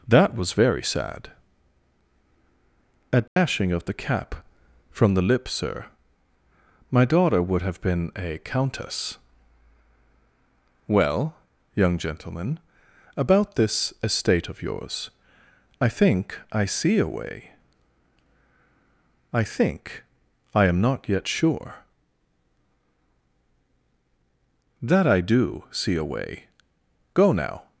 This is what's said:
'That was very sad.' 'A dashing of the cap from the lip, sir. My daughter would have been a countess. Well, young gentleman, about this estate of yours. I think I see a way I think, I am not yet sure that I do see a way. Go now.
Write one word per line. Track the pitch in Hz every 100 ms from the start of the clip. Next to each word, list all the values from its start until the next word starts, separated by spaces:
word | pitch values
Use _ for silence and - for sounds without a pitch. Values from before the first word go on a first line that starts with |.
| -
'That | 123 196
was | - 90
very | - 123 71
sad.' | - - 55 - - - _ _ _ _ _ _ _ _ _ _ _ _ _ _ _ _ _
'A | 127
dashing | 117 180 170 - 190
of | 87
the | -
cap | - - 120 - - - _ _ _ _
from | - 110
the | 95
lip, | 92 123 -
sir. | - 71 62 - _ _ _ _ _ _ _ _ _ _
My | 127
daughter | 127 165 180 98
would | 87 90
have | 95 87
been | 95 87 85
a | - 87 78
countess. | - 131 135 - - - - - _ _ _ _ _ _ _ _ _ _ _ _ _ _ _ _ -
Well, | 104 73 80 156 - _ _ _
young | - 90 87
gentleman, | 80 78 85 85 98 160 _ _ _ _ _
about | - 135 196 202
this | - 110 - - -
estate | - - - 90 -
of | -
yours. | 65 50 - - - _ _ _ _ _ _ _
I | 120
think | - 202 92 - - -
I | 110
see | 101 - 160 220
a | 82
way | 55 57 - - _ _ _ _ _ _ _ _ _ _ _ _ _ _ _ _ _ _
I | 120
think, | 110 - 165 73 - - _ _ _ _ _
I | 110
am | 95 87
not | 117 135 -
yet | 95
sure | - - 160 135 - - _ _ _ _ _ _ _ _ _ _ _ _ _ _ _ _ _ _ _ _ _ _ _ _ _ _ _ _ _ _
that | 123 185 165
I | 95
do | 90 120 101 62 -
see | - -
a | 82
way. | 73 55 50 - _ _ _ _ _ _ _
Go | - 196
now. | 101 58 50 - _